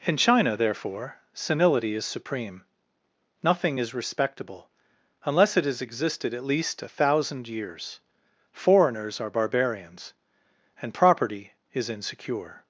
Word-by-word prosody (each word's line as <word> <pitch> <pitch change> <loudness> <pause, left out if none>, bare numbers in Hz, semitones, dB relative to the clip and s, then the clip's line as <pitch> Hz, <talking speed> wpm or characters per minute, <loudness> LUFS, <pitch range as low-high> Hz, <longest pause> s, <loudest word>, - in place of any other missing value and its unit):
In 170 -4 0
China, 235 - +5
therefore, 105 -3 -3
senility 155 -9 +2
is 110 - -3
supreme; 110 -9 -7 0.8
nothing 175 -3 +2
is 120 -2 -3
respectable 120 -2 -5 0.6
unless 190 +7 +5
it 170 - +2
has 130 -3 -3
existed 130 +2 -3
at 130 +3 -4
least 160 +3 -1
a - - -10
thousand 145 -3 +1
years; 110 -2 -9 0.5
foreigners 125 - +3
are 110 - -4
barbarians, 110 -5 -2 0.7
and 115 -2 -8
property 105 - +3 0.2
is 120 -3 -3
insecure. 105 -3 -7
125 Hz, 120 wpm, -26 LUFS, 110-160 Hz, 0.8 s, China